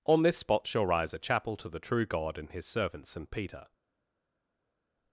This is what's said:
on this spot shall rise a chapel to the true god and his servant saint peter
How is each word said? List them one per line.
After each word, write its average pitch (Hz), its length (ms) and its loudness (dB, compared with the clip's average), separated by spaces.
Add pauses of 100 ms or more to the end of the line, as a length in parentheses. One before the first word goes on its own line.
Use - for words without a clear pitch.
on 160 200 6
this 170 140 6
spot - 280 0
shall 110 200 0
rise 85 280 2
a 82 60 -10
chapel 113 380 -2
to - 120 -12
the 82 100 -8
true 117 280 0
god 80 320 -4
and 76 120 -10
his 90 140 -10
servant 92 400 -4
saint - 240 -10
peter 92 380 -8 (1500)